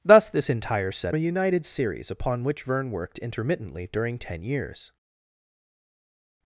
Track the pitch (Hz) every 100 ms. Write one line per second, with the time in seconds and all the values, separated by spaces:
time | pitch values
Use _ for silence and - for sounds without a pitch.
0 | 170 214 - 156 139 117 - 107 95 -
1 | 87 156 165 180 190 180 156 - 117 60
2 | - - 135 123 127 147 127 131 135 95
3 | 87 - 117 113 110 - 101 76 90 104
4 | 117 120 - 87 98 139 80 - - _
5 | _ _ _ _ _ _ _ _ _ _
6 | _ _ _ _ _